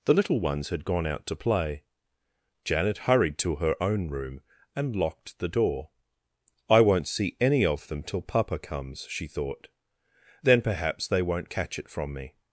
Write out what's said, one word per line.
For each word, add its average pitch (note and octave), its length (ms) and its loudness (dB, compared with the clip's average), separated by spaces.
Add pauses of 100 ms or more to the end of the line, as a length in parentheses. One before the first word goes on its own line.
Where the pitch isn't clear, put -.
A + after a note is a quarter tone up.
The - 80 4
little E3+ 260 2
ones D2 300 -2
had D#2 160 -6
gone F2 200 -2
out D2+ 220 -4
to - 80 -4
play. D#2+ 480 -2 (800)
Janet F2 360 0
hurried G#2+ 400 2
to D#2+ 180 -2
her D#2+ 240 0
own G2 280 -2
room, C2+ 320 -8 (340)
and C#3 200 -4
locked - 440 -4
the F2+ 80 -2
door. E2 420 -2 (800)
"I A2+ 120 10
won't F#2+ 260 6
see - 320 -4
any C3 260 4
of D2 220 -2
them D2+ 160 -6
till - 180 -4
Papa G2 380 -2
comes," C2+ 500 -8
she - 180 -8
thought. C#2 400 -6 (760)
"Then B2 180 6
perhaps E2+ 460 -4
they F#2 160 2
won't F2 260 -2
catch - 300 -6
it - 100 -12
from C#2+ 240 -6
me." C2+ 220 -12 (180)